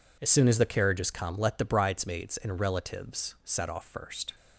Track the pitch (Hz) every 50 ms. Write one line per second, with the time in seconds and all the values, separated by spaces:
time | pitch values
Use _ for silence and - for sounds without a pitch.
0 | _ _ _ _ - - - 147 131 120 113 110 120 - - 117 101 98 95 90
1 | 87 - - - 92 85 87 98 107 110 - - 110 - 113 104 98 98 92 -
2 | - 92 87 85 92 - - - - 107 92 90 101 98 92 90 - - - 92
3 | 92 117 - - - - - _ _ - - - 87 85 82 85 - - - -
4 | - - - - - - - _ _ - _